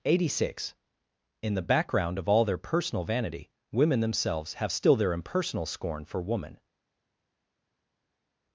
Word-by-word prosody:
Eighty 170 Hz, -2 st, +3 dB
six, -, -, -6 dB, 0.7 s
In 110 Hz, -2 st, -1 dB
the 95 Hz, -, 0 dB
background 85 Hz, 0 st, +1 dB
of 95 Hz, -, -5 dB
all 105 Hz, +3 st, +6 dB
their 100 Hz, -5 st, -1 dB
personal 165 Hz, -, -1 dB
vanity, 110 Hz, +5 st, -3 dB, 0.2 s
women 135 Hz, +2 st, +4 dB
themselves 80 Hz, -8 st, -1 dB
have -, -, -2 dB
still -, -, +6 dB
their 100 Hz, -5 st, +1 dB
impersonal 85 Hz, -, -2 dB
scorn 80 Hz, -2 st, -5 dB
for 90 Hz, +4 st, -5 dB
"woman". 110 Hz, +4 st, -4 dB
105 Hz, 135 wpm, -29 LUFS, 85-125 Hz, 0.7 s, all